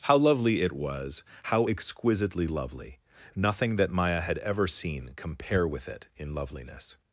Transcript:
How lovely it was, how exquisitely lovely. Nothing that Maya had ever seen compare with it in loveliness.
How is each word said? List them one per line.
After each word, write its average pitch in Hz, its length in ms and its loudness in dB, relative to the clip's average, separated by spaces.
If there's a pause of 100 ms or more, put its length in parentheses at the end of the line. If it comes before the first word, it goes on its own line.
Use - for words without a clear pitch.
How 143 120 8
lovely 120 460 4
it 90 80 2
was, 69 520 -6 (200)
how 113 260 2
exquisitely 101 800 0
lovely. 67 520 -6 (360)
Nothing 104 420 0
that 92 140 4
Maya 87 300 2
had 87 180 -2
ever 101 300 0
seen 67 480 -6
compare 85 500 -2
with 71 220 -6
it - 260 -14
in 73 180 -8
loveliness. 67 680 -10 (140)